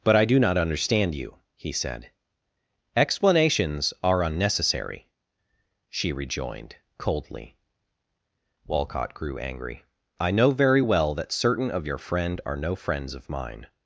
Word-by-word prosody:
"But 110 0 +6
I 110 0 +7
do 130 +4 +5
not 90 -8 +3
understand 85 - +1
you," 70 - -9 0.2
he - - -8
said. - - -4 0.9
"Explanations 155 - +3
are 90 -1 +3
unnecessary," 85 +6 0 0.8
she - - -2
rejoined, 70 -2 -7 0.2
coldly. 75 -2 -6 1.1
Walcott - - -3
grew - - -7
angry. 65 -2 -9 0.4
"I 90 +1 +1
know 120 +7 +5
very 135 0 +5
well 90 - +2
that - - -6
certain 125 +1 +1
of 85 -5 -4
your 70 -2 -3
friend 90 +3 -3
are 70 +1 -4
no 80 +6 -3
friends 70 -6 -5
of 65 - -16
mine. 70 -2 -8
90 Hz, 135 wpm, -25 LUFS, 75-110 Hz, 1.1 s, I